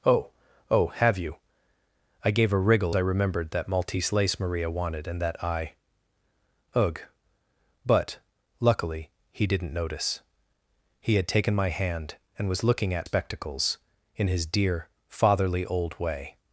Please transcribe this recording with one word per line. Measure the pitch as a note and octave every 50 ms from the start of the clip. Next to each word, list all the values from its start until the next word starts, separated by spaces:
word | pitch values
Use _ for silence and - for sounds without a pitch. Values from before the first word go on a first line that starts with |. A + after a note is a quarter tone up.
| _
"Oh | C#3+ A#2+ D#2+ C#2 - _ _ _ _ _ _ _ _
oh, | - G#2+ F2
have | D#2+ - - A#2+ A#2+ G2+
you!" | F#2 E2+ D#2 D2+ _ _ _ _ _ _ _ _ _ _ _ _ _ _ _ _ _ -
I | A2
gave | G#2 A#2 A2+ G#2 G2+
a |
wriggle | G2 F#2+ G#2 A2+ G#2 G2 E2+ F2+
I | F#2+
remembered | F#2 F#2+ F#2 G2 G2+ G2 E2 E2+ E2 D#2+
that | - F2 D#2 -
Maltese | F#2+ F2+ F2+ - - F#2+ - -
lace | G#2 G#2 G2+ F#2 - -
Maria | F#2+ F2+ F2 F2 E2 E2
wanted | E2 F2 F2 E2+ D#2+ D#2 D#2
and | F2 F2 E2+
that | E2+ E2 E2 -
I | - F2 E2+ E2 D#2+ D2+ _ _ _ _ _ _ _ _ _ _ _ _ _ _ _ _ _ _ _ _ _
ugh! | C3 G#2+ F2 D#2+ - - - _ _ _ _ _ _ _ _ _ _ _ _ _ _ _
But, | B2 A#2+ F#2 - - - - _ _ _ _ _ _ _ _
luckily, | A#2+ A#2 A2+ - - E2 D#2+ D#2+ D#2+ _ _ _ _ _
he | _ - G#2+
didn't | F#2 G2 F2+ F2 D2+
notice. | D2+ F2 E2+ D#2 D#2 C#2+ - - - - _ _ _ _ _ _ _ _ _ _ _ _ _ _ _ _
He | _ - G#2+
had | G2+ F2
taken | - - G#2+ G2 A#2 G#2
my | G2+ G2 F#2
hand | D#2+ - G2 F2+ E2+ E2 D#2+ D#2+ - _ _ _ _
and | - G#2 F#2+
was | F#2 -
looking | - A2+ A#2+ - G#2+ F#2
at | F2+ E2+
spectacles | - - - F#2 - _ - - - D2+ C#2 C2+ - - - _ _ _ _ _ _ _ _
in | - G2+ F#2
his | F2+ E2+ E2
dear, | D#2+ - G2+ G2+ F#2+ F2 E2 - _ _ _ _ _
fatherly | - - - G#2 G2+ F#2+ G2 F#2 F2+ F2+ F2+
old | - F#2 F2+ F2 E2+ - -
way. | F2 E2 D2+ C#2 C#2+ - _ _ _ _